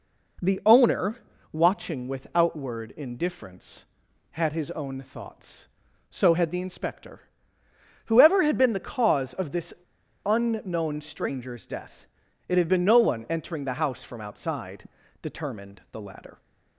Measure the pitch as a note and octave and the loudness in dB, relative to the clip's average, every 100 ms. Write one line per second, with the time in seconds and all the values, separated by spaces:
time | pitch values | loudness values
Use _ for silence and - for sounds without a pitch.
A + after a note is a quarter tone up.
0 | _ _ _ - F3 F#3+ G#3+ B3 A3 A2+ | _ _ _ -4 0 2 6 8 8 4
1 | F3+ A3+ _ _ _ D#3 E3+ G3+ - C#3 | -2 -4 _ _ _ 4 4 4 -6 -6
2 | B2 C3+ - E3+ E3+ E3 C3+ A#2 A2+ - | -4 -6 0 2 2 0 -6 -6 -8 -8
3 | C3 A#2+ F3 - F#2+ F2+ - - _ _ | -10 -4 -4 -4 -16 -16 -20 -20 _ _
4 | _ _ _ - D#3+ D#3+ C#3+ D#3+ C#3 C3+ | _ _ _ -4 -2 -2 -6 -6 -6 -8
5 | C3+ B2 G2+ - - - - _ _ _ | -10 -12 -12 -14 -20 -20 -20 _ _ _
6 | _ - F3+ E3 E3 F3+ F#3 - E3+ - | _ 2 4 4 2 -2 -6 -6 -8 -8
7 | - - _ _ _ _ _ _ _ _ | -18 -18 _ _ _ _ _ _ _ _
8 | - A3+ D#4 G4 D4+ G#3 B3+ G3 - - | 4 8 8 6 2 2 2 0 -6 0
9 | A3+ C#3+ C3 - D#3+ E3 - - _ _ | 2 2 -2 -4 -4 -4 -8 -16 _ _
10 | _ _ G3 A3+ A#3 A3 F#3+ E3+ D#3+ D3 | _ _ -2 0 0 -4 -2 -2 -2 -4
11 | - - D#3+ C3+ B2 A#2+ - A2+ - - | -8 -6 -4 -4 -8 -12 -8 -10 -10 -20
12 | - _ _ _ - F3+ E3+ F3+ F3+ A#3+ | -20 _ _ _ -2 0 2 2 4 4
13 | G3+ A#2 A2+ E3 - D#3 C3+ B2+ D3+ B2+ | 4 0 -4 -6 -4 -6 -4 -2 -2 -4
14 | - A#2 G#2 - E3+ C#3+ F#2+ G2 - _ | -12 -10 -10 -6 -6 -6 -8 -12 -18 _
15 | _ _ D3+ - D3+ G#2+ G2 G2 _ A2+ | _ _ -10 -6 -8 -8 -12 -18 _ -12
16 | G2+ - - - _ _ _ | -10 -12 -16 -20 _ _ _